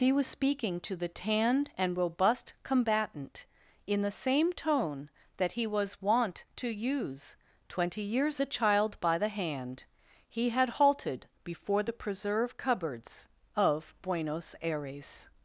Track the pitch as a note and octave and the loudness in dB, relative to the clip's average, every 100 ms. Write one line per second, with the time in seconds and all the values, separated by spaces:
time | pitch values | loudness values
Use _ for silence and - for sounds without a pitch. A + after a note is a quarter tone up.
0 | B3+ C4+ C4+ - C4+ C#4 G#3 F3 - F3+ | 4 4 2 0 0 2 -2 -2 -4 -4
1 | F3 - G3+ G#3+ A3+ C4 C#4+ - F#3 F3+ | -4 -2 0 2 4 2 0 -2 0 2
2 | F3 D#3+ F#3+ B3+ - - - C4 A3+ G#3+ | 0 4 4 4 -6 -16 0 2 4 0
3 | A3 D3 C3+ - - _ _ _ - G3+ | 0 -6 -10 -12 -18 _ _ _ -2 0
4 | G3+ - C4 C#4 E4 - D#4 C#4+ E3+ C#3 | 0 -2 0 2 2 0 0 2 2 -4
5 | D3 _ _ - F3 A#3+ A3 G#3 G3+ - | -10 _ _ -2 -2 0 -2 0 -2 -2
6 | G3 A#3 G#3+ - - - A#3+ G#3 A#3 C#4+ | 0 2 2 -4 -14 -6 -4 -2 -2 -2
7 | F3 C#3 - - _ _ _ - F3 G#3+ | -4 -6 -12 -16 _ _ _ -2 -2 -2
8 | G3+ A#3 D4+ C#4+ C4+ - G#3+ G3+ G#3+ - | -2 0 0 0 -2 0 2 4 2 0
9 | E3+ E3 G#3 G3+ E3+ C#3 B2+ B2+ - _ | 0 2 0 -2 -4 -4 -6 -10 -14 _
10 | _ - _ A3+ A#3+ A#3+ B3+ - C#4+ F#3 | _ -20 _ -2 0 2 0 4 4 4
11 | D#3+ C3 - _ - E3+ - G3+ G#3 A3+ | -4 -6 -10 _ -10 -8 0 0 0 -4
12 | G#3+ G3 G#3 G#3 A#3+ - C4+ A3 E3 A#2+ | -6 -4 -2 -2 -2 -2 -2 0 -2 -6
13 | - - - _ _ - F#3 D3+ - - | -12 -18 -20 _ _ 2 4 2 -4 -10
14 | F#3 F3 D#3 D#3+ - - E3 D3+ C#3+ C#3+ | -2 -2 0 -4 -6 -6 -4 -2 -4 -8
15 | C#3+ - - _ | -10 -10 -12 _